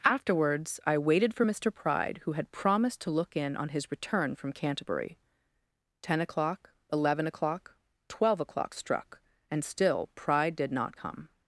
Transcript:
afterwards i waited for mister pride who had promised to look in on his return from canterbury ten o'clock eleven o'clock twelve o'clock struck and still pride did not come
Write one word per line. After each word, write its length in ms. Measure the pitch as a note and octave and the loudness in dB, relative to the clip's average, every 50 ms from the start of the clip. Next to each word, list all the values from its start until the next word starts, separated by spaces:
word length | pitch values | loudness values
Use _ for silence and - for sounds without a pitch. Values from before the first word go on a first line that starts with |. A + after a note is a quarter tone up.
| - | 4
afterwards 760 | - A#3+ C4 - - F#3+ D#3+ D3+ C#3+ D3 D3 D#3+ - - - - | 4 2 2 2 2 2 4 4 2 2 0 -2 -6 -10 -2 0
i 120 | D#3 D3+ | 2 2
waited 360 | D3 D3 D#3 D#3 F#3 A3+ A#3 A3 | 4 4 4 4 6 4 2 2
for 120 | - A#3 | 2 0
mister 280 | G#3+ G#3 - - A3 | 0 0 0 -2 -4
pride 500 | - - - D#3+ C#3+ E2+ - - - - - | -4 0 -2 0 0 0 -2 -4 -6 -6 -6
who 100 | - D3+ | -4 -4
had 200 | D#3 - - - | -4 -6 -6 -10
promised 480 | - - G3 G3 G#3+ A#3 B3+ - - | 0 2 2 4 4 2 0 -2 -4
to 100 | - F3+ | -4 -2
look 240 | D#3 D#3 F3 _ - | 0 0 -2 _ -2
in 220 | D#3 C#3+ C#3+ C#3+ | -2 -2 -2 -2
on 120 | - C#3+ D3 | -4 -4 -4
his 220 | D3 D3 C#3 _ | -4 -4 -4 _
return 440 | C#3+ - - - - G3 D#3 C3+ C#3+ | -8 -10 -4 -2 0 0 0 0 -2
from 160 | - - C#3 - | -6 -8 -8 -6
canterbury 640 | - - D3 C#3+ - - - F2 C#2 A1 - - _ _ _ _ _ _ _ _ _ _ _ _ _ _ _ _ _ | -2 -2 -2 -2 -2 -4 -4 -4 -4 -4 -6 -10 _ _ _ _ _ _ _ _ _ _ _ _ _ _ _ _ _
ten 200 | - - E3 D#3+ | -4 -2 0 0
o'clock 500 | E3+ - - E3 D3+ D#3 F#3 - - - _ _ _ _ D3+ | -2 -2 -2 -2 -2 -2 -4 -6 -12 -20 _ _ _ _ -2
eleven 340 | D3+ D3 D3 D3 D3+ D#3 | 0 2 2 2 0 -2
o'clock 480 | D#3+ - - E3 D3+ D#3+ F#3 _ - _ _ _ _ _ _ _ | -4 -2 -2 -2 -2 -2 -6 _ -20 _ _ _ _ _ _ _
twelve 320 | _ - - G#3+ A3+ G#3+ E3+ | _ -2 2 2 2 4 2
o'clock 360 | D3 - - - - - | -2 -6 -4 -6 -6 -4
struck 500 | - - - - B2 - - _ - _ _ _ _ _ _ _ | -8 -14 -4 -4 -4 -4 -4 _ -20 _ _ _ _ _ _ _
and 140 | D#3 D3+ D3 | -4 -4 -4
still 460 | - - - F#3+ F3+ C#3+ F2 - _ _ | -4 -2 2 2 2 2 0 -4 _ _
pride 400 | - - - C#3+ D3 D3+ E3+ E3 | -8 0 2 2 2 2 0 0
did 160 | - C#3 C3+ | -2 -2 -2
not 260 | C3+ C3 A#2 - - | 0 -2 -2 -2 -6
come 340 | - - E2 - - D#3 - _ _ _ | -8 -10 -10 -10 -10 -16 -18 _ _ _